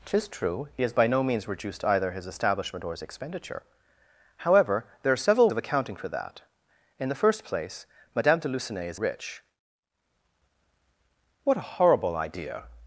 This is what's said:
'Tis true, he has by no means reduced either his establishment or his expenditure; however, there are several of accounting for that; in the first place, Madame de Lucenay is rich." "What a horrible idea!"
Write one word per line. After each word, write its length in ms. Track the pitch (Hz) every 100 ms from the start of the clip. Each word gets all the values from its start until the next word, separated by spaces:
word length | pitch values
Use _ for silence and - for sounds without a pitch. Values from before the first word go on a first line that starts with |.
'Tis 220 | - 202 -
true, 400 | - 95 90 143
he 80 | -
has 100 | 123
by 140 | 123 117
no 160 | 131
means 240 | 131 117 104
reduced 360 | 95 104 95
either 260 | 104 98 92
his 160 | 92 90
establishment 560 | - 107 98 90 92
or 60 | 85
his 100 | 82
expenditure; 640 | 80 - 143 180 - - _ _ _ _ _ _ _ -
however, 480 | 170 196 139 101 - _
there 100 | 135
are 40 | 127
several 320 | - 226 226
of 60 | 110
accounting 380 | - 143 123 98
for 120 | 85
that; 340 | 67 50 - _ _ _ _ _ _
in 80 | 131
the 60 |
first 300 | 135 214 214
place, 420 | - 87 80 - - _ _
Madame 260 | 117 143 165
de 80 | 143
Lucenay 400 | 127 - 101 87
is 120 |
rich." 480 | 85 104 - - - _ _ _ _ _ _ _ _ _ _ _ _ _ _ _ _ _ _ _ _
"What 120 | - 240
a 40 |
horrible 540 | - - 180 139 90
idea!" 500 | 82 80 90 71 53 - -